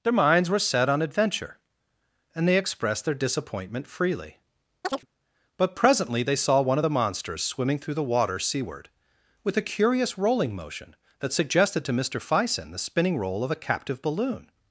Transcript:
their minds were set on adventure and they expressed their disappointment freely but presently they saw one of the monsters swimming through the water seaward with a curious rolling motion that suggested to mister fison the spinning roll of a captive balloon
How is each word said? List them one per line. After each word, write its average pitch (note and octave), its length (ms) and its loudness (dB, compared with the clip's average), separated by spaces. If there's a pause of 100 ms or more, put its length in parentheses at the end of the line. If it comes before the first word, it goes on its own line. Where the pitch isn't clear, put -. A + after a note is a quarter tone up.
their A#3 100 2
minds E3+ 360 4
were G3+ 100 2
set B2+ 300 2
on D3 120 2
adventure F#3+ 580 -2 (720)
and E3 140 0
they F3+ 100 4
expressed A#2 480 -2
their D#3 80 0
disappointment B2 720 -4
freely A#2+ 520 -4 (1200)
but F#3 180 0
presently C3 480 4
they C#3 120 0
saw C#3 260 4
one C3 160 2
of D3+ 60 0
the D3+ 100 0
monsters G#2 520 -2
swimming C3+ 360 -2
through D3 160 -8
the D#3 80 -4
water A#2 360 0
seaward E2+ 500 -6 (540)
with G#3 140 -2
a G#3+ 100 0
curious B3 500 0
rolling F#3+ 380 0
motion - 420 -12 (240)
that C3+ 120 -2
suggested E3 520 2
to C3+ 80 0
mister B2+ 260 -2
fison D#3 540 -2
the F2 60 -8
spinning F3 380 0
roll G2 280 -2
of C3 60 -4
a - 100 -4
captive - 400 -4
balloon D#3+ 500 -4 (200)